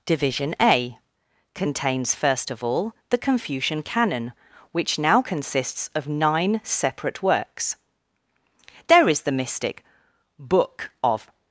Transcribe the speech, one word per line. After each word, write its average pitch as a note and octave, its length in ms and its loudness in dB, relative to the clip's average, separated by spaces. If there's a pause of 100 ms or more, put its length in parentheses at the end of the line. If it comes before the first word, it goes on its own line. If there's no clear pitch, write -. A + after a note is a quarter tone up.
Division D3 540 -2
A B2 380 2 (560)
contains, C3+ 600 -2
first C3+ 340 -2
of B2 140 -8
all, D3+ 300 -2 (160)
the B3 80 2
Confucian D#3 640 -2
Canon, C3 500 -2 (400)
which - 260 -2
now E3 240 4
consists - 760 -4
of C#3+ 120 -4
nine D#3 560 0
separate - 580 -4
works. - 560 -2 (1120)
There E4 200 8
is D3+ 140 2
the C#3+ 100 0
mystic C3 500 -4 (560)
Book - 520 0 (120)
of A2+ 280 0 (200)